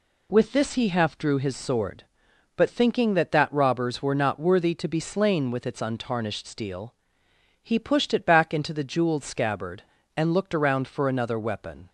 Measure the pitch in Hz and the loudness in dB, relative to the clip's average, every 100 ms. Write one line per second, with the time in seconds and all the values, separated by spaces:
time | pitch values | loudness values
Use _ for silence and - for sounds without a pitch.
0 | _ _ _ 202 220 277 294 - 226 175 | _ _ _ 4 4 0 0 0 0 2
1 | 160 - 151 139 135 127 - 123 95 - | 0 0 0 0 -2 -4 -4 -2 -2 -8
2 | _ _ _ _ _ - 175 - 240 247 | _ _ _ _ _ 0 0 4 2 2
3 | 226 185 151 156 135 143 135 123 123 120 | 2 2 2 2 2 2 2 2 -2 -2
4 | 139 139 139 - 165 185 170 165 165 160 | -2 0 0 0 0 2 0 -4 -4 -4
5 | - 202 208 180 131 120 123 - 110 113 | -4 0 0 2 0 -4 -6 -6 -6 -6
6 | - 120 107 - - - 104 90 113 _ | -4 -4 -4 -6 -12 -10 -8 -8 -12 _
7 | _ _ _ _ _ _ - 226 - 285 | _ _ _ _ _ _ -2 -2 0 0
8 | - 214 - 160 165 156 147 151 139 165 | 0 -2 4 4 4 -2 -4 -6 -4 0
9 | 170 151 - - 113 101 92 90 _ _ | 0 0 -4 -4 -4 -4 -8 -12 _ _
10 | _ - 160 170 190 160 147 135 131 - | _ -2 0 0 0 0 0 0 -2 -2
11 | 135 131 117 113 110 101 82 71 90 | -2 0 -2 -4 -4 -6 -10 -16 -20